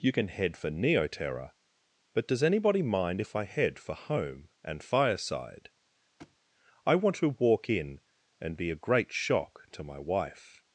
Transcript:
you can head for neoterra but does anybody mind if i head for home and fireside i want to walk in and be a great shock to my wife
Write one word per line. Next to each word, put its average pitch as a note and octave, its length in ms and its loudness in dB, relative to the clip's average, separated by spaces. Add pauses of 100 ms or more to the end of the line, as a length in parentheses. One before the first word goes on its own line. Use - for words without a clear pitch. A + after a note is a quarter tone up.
you C3 100 4
can A2+ 200 0
head F2+ 280 -2
for D#2 140 -4
neoterra D#2 800 -2 (600)
but - 160 0
does B2+ 120 0
anybody G3 420 4
mind F#2+ 360 2
if - 160 -6
i G#2+ 80 0
head G2+ 380 -2
for - 140 -8
home D#2 520 -4 (160)
and D#2 180 -8
fireside F#2+ 920 -2 (1160)
i D3+ 80 6
want F#3+ 220 2
to D3 200 0
walk A#2 320 4
in D2 320 -2 (400)
and E2 160 -4
be E2+ 140 -2
a D#2+ 160 -6
great A#2+ 260 2
shock - 600 -2
to - 100 -12
my C#2+ 160 -12
wife D#2+ 640 -4 (120)